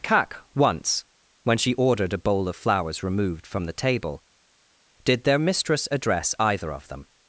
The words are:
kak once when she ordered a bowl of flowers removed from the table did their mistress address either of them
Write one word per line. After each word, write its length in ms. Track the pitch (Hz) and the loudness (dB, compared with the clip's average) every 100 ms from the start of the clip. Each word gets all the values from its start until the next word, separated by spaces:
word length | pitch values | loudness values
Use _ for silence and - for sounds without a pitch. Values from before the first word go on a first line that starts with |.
kak 340 | - 214 - - _ | 2 0 0 -10 _
once 500 | 131 139 85 - - - _ _ _ | 2 2 2 -2 -4 -6 _ _ _
when 140 | - 113 | 0 0
she 160 | 127 | 0
ordered 380 | 123 127 110 92 | 2 2 2 0
a 40 | 95 | 0
bowl 300 | 104 98 92 | 0 0 0
of 80 | |
flowers 500 | - 113 98 82 80 | -2 0 0 -2 -6
removed 420 | 95 98 98 82 - | -2 0 0 -4 -6
from 200 | 101 85 | -6 -6
the 80 | |
table 500 | - 131 123 80 71 _ _ _ _ _ _ _ _ | -4 -2 -2 -4 -8 _ _ _ _ _ _ _ _
did 200 | - 127 | 0 2
their 160 | 143 143 | 4 2
mistress 480 | 160 190 - 151 - | 2 0 0 -2 0
address 440 | 143 117 87 - - | -2 0 0 -2 0
either 320 | 110 101 80 | 0 0 -4
of 160 | 71 - | -8 -12
them 200 | 69 71 _ | -16 -16 _